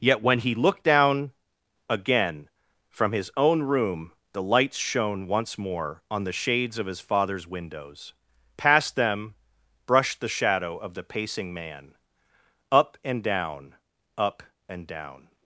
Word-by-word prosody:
Yet 130 Hz, -1 st, +4 dB
when 125 Hz, +1 st, +4 dB
he 120 Hz, 0 st, -1 dB
looked 180 Hz, +12 st, +2 dB
down 140 Hz, -2 st, +5 dB, 0.6 s
again 95 Hz, -, 0 dB, 0.4 s
from -, -, -1 dB
his 95 Hz, -, -3 dB
own 155 Hz, +4 st, +4 dB
room 105 Hz, -, -1 dB, 0.2 s
the 100 Hz, -, -5 dB
lights 125 Hz, +8 st, +3 dB
shone 105 Hz, -7 st, -2 dB
once 110 Hz, +4 st, -2 dB
more 85 Hz, -6 st, -6 dB
on 105 Hz, -2 st, -3 dB
the 95 Hz, -, -4 dB
shades 120 Hz, +3 st, -1 dB
of 110 Hz, -, -4 dB
his 95 Hz, -2 st, -7 dB
father's 100 Hz, -2 st, -1 dB
windows. 80 Hz, -5 st, -12 dB, 0.4 s
Past 150 Hz, +1 st, +5 dB
them 110 Hz, -3 st, -1 dB, 0.5 s
brushed -, -, +3 dB
the -, -, -4 dB
shadow 90 Hz, -3 st, 0 dB
of 100 Hz, -4 st, -12 dB
the -, -, -9 dB
pacing 100 Hz, -1 st, -6 dB
man, 75 Hz, -5 st, -12 dB, 0.8 s
up -, -, +5 dB
and 125 Hz, -4 st, -4 dB
down, 80 Hz, -9 st, -4 dB, 0.4 s
up -, -, -2 dB, 0.3 s
and 90 Hz, -2 st, -12 dB
down. 75 Hz, -3 st, -12 dB
100 Hz, 145 wpm, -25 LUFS, 90-125 Hz, 0.8 s, down